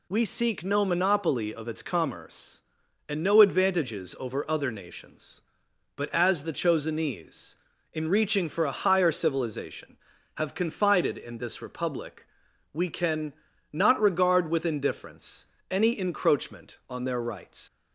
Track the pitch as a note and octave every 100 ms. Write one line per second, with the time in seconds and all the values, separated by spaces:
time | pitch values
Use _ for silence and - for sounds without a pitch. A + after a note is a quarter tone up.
0 | _ G#3 A3+ - A#3+ F#3+ F3+ G#3 G3+ F3
1 | F#3+ G3+ F3+ B2 G#2+ A2 A2+ A2 - F3
2 | D#3 F2+ D#2+ - - - _ _ _ _
3 | - D3+ F3 G#3+ G3 D#3+ F#3+ F3 B2+ G#2
4 | F#2 - B2+ C3+ D3+ D#3 C3+ G#2+ F2 -
5 | F2 - - - _ _ _ _ _ -
6 | C#3+ E3 F#3 E3 D3+ C#3 F3 E3 D3 D#3
7 | D#3+ F#2 D#2+ - - - _ _ _ D#3+
8 | D#3+ G3+ G#3+ G3+ E3 - D3+ - G3 F#3+
9 | F3 - D#3+ C3+ A#2+ G#2+ E2 - - F2
10 | _ _ _ - D#3 - F3 - G3+ G3
11 | C3+ G#2 A#2+ A#2 A#2+ - G#2+ - E3 C3+
12 | E2 - _ _ _ _ _ D3+ F3 -
13 | E3+ D#3 D3+ - _ _ _ D3+ G#3 C4
14 | G#3 F3 F3+ F3+ E3 D#3+ E3 D3 C3+ B2
15 | E2 D#2 - - - _ _ F#3+ A3+ A#3
16 | F#3 D#3 E3+ D3 - F2+ E2 - _ B2+
17 | B2+ B2 A#2 G2 - - - _ _